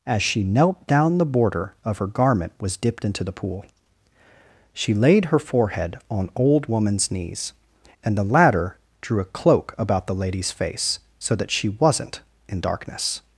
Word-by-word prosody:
As 105 - 0
she 105 +2 +1
knelt 160 - +2
down 155 +4 +4
the 170 - +3
border 115 - 0
of 110 -4 -3
her 100 - -2
garment 115 -5 +1
was 95 -2 -4
dipped 115 +2 -3
into 100 -3 -3
the 95 - -6
pool; 95 +1 -8 1.1
she 110 - -1
laid 165 - +6
her 155 -2 +3
forehead 105 - -2
on 95 -5 -4
old 140 +2 +3
woman's 105 -4 +1
knees, 90 -2 -6 0.5
and 110 -2 -1
the 105 - +1
latter 100 - +4 0.2
drew 110 - -2
a 95 - -3
cloak 95 - +2
about 95 -2 -1
the 95 - -3
lady's 95 -1 -3
face, - - -2 0.2
so - - -1
that - - -5
she 110 - +1
wasn't 125 +6 +1 0.3
in - - -7
darkness. - - -3
105 Hz, 170 wpm, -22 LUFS, 95-135 Hz, 1.1 s, laid